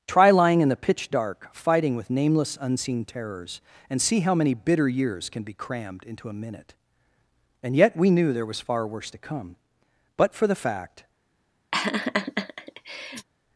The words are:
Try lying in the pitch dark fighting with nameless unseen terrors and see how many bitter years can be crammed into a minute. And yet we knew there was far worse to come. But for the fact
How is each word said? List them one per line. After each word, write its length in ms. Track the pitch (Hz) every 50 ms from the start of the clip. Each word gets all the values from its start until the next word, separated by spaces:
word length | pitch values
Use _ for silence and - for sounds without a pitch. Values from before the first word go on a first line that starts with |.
| _
Try 240 | - - 180 190 202
lying 300 | 196 185 170 170 170 170
in 80 | 160 135
the 60 | 127
pitch 340 | - - - 190 - - -
dark 400 | - 131 113 104 92 _ - - _
fighting 420 | - - 165 165 165 160 143 123
with 140 | 117 104 -
nameless 480 | 127 135 143 151 156 156 147 - - -
unseen 460 | 139 127 127 123 - - 127 117 107
terrors 560 | - - 127 113 107 98 90 87 87 - - _ _ _ - _ _
and 120 | 135 127
see 200 | - - 226 220
how 140 | 160 180 185
many 180 | 165 151 139 127
bitter 360 | 113 - 160 170 160 147 131
years 400 | 123 131 135 123 101 87 - -
can 140 | - 120 104
be 100 | 110 101
crammed 500 | - - - 131 120 110 98 95 92 -
into 260 | 113 110 104 - 117
a 40 | 104
minute. 400 | 104 110 113 104 78 - - - _ _ _ _ _ _ _ _ _ _ _ _ _ _ _ _ _ -
And 120 | 123 127
yet 200 | 143 190 233 -
we 140 | 165 180 196
knew 240 | 180 175 170 151 123
there 120 | 117 113
was 140 | 110 107 -
far 280 | - - 120 117 110
worse 240 | 107 110 110 - -
to 80 | -
come. 400 | 104 - - 156 139 101 87 87 _ _ _ _ _ _ _ _ _ _ _ _
But 160 | - 175 202 -
for 140 | - 226
the 80 | 202 196
fact 500 | - - 123 104 95 90 - _ - - _ _ _ _ _ _ _ _ _ _ _ _ _ - - - 202 - 208 - - - 202 196 - - 214 - - - - - - _ - _ - - - - - - 233 - _ _ _ _ _ _